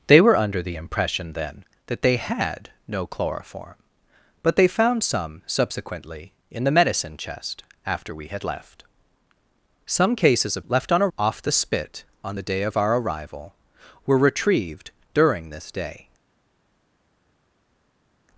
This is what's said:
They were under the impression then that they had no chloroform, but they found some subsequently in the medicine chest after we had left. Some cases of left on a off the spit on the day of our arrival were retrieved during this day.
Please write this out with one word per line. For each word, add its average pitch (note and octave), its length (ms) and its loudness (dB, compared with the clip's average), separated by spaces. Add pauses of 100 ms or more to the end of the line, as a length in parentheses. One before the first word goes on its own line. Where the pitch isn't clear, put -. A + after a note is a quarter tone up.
They D3+ 140 10
were A3 160 6
under G2 240 0
the F2 140 -6
impression E2 580 -4
then D2+ 320 -6 (220)
that A#2+ 140 -4
they B2+ 160 2
had A#2 520 -6 (180)
no G2 200 -4
chloroform, F2 680 -6 (680)
but E3 120 2
they F#3 120 6
found A#3 360 0
some D#2+ 420 -4
subsequently E2 880 -6 (160)
in A#2 140 -6
the C3+ 80 2
medicine C3 460 0
chest - 460 -10 (220)
after F2+ 280 -6
we D2+ 140 -10
had G2+ 160 -8
left. - 400 -10 (1000)
Some G#3 300 2
cases B2+ 400 2
of F2+ 120 -8
left B2+ 240 0
on F3 100 4
a G3+ 60 2 (100)
off G#2+ 240 0
the - 100 -2
spit - 520 -4 (200)
on G2+ 140 -6
the G2 80 -6
day F#2+ 200 -2
of G#2+ 140 -2
our G#2+ 200 2
arrival D#2 580 -6 (500)
were C3+ 140 4
retrieved C3+ 720 2 (220)
during G#2+ 360 2
this D#2 220 -12
day. E2 380 -8 (2250)